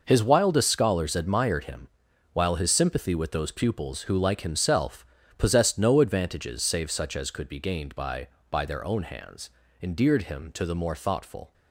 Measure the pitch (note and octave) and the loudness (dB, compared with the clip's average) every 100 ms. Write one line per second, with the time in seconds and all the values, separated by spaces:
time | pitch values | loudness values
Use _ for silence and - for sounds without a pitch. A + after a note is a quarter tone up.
0 | - C3 A2 D#3 G3 D3 - - A2 F2 | 4 4 6 4 6 2 2 2 2 2
1 | D2+ F2 E2 G#2 B2+ D#2 - D2+ C#2+ _ | 0 -2 0 0 2 -2 -4 -14 -16 _
2 | _ _ _ E2+ F2 E2+ F2 - E3+ - | _ _ _ 0 0 0 0 2 2 0
3 | - E2+ D#2+ D#2+ D2+ - A#2+ G#2+ C#2 C#2 | -2 -2 -2 -4 -6 -2 -2 -2 -8 -8
4 | - F#2+ F#2 G2+ F2 D#2+ - C3 C2 - | -2 0 2 0 -4 -2 2 2 0 -10
5 | - _ _ - G#2 B2 A2+ - A2 C#3+ | -20 _ _ -2 4 4 4 2 4 6
6 | B2 F#2+ F2+ E2 - A#1+ - E2+ D#2 - | 4 2 -2 -6 -10 -6 -2 -2 -4 -4
7 | D2+ D2 C2+ - C#2+ C#2+ F2+ F2 C#2+ - | -4 -4 -6 -8 -10 -8 -6 -6 -6 -8
8 | C2+ B1+ B1+ _ _ D2+ C#2+ C#2+ F2+ G#2+ | -6 -6 -10 _ _ -2 -2 -4 -2 -4
9 | D#2+ - - - - _ _ _ F2+ E2+ | -4 -10 -14 -16 -18 _ _ _ -6 2
10 | C#3 C#3+ F#2 C#2 D#2 - F2 E2+ E2+ D#2+ | 4 4 0 -8 -10 -6 -4 -2 -4 -4
11 | - F#2 - - - _ _ | -4 -4 -8 -16 -16 _ _